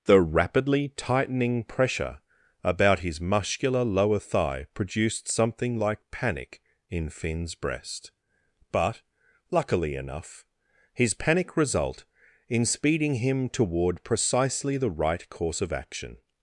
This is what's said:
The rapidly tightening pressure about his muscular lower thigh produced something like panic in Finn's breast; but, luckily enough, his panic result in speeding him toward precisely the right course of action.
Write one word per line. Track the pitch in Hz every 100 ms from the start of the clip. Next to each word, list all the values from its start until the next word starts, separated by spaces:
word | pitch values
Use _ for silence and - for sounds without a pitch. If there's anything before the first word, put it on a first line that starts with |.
The | - 98
rapidly | 82 80 90 131 135 143 143
tightening | - - 127 135 127 120 120
pressure | 110 - 131 - 65 64 _ _ _ _
about | 90 90 101 95
his | 87 76
muscular | 87 101 95 - 135 127
lower | 123 95 104 104
thigh | - 104 78 67 69
produced | - 98 107 110 - -
something | - 113 - 123
like | 117 104 107 _
panic | - 123 73 62 - _ _ _
in | 87 80
Finn's | - 82 80 82
breast; | - 71 62 - - - _ _ _ _ _ _
but, | 101 85 - _ _ _ _ _
luckily | 175 - 95 78
enough, | 67 67 73 - - _ _ _ _ _
his | - 120
panic | - - 170 175 -
result | 143 92 67 - - _ - _ _
in | 117
speeding | 117 - 147 160 151
him | 131 131 135 127
toward | - 104 85 87 87
precisely | - 113 - 123 131 - 139 139
the | 127
right | 78 78 85 -
course | - 82 80
of | 90
action. | 69 - - 60 60 _ _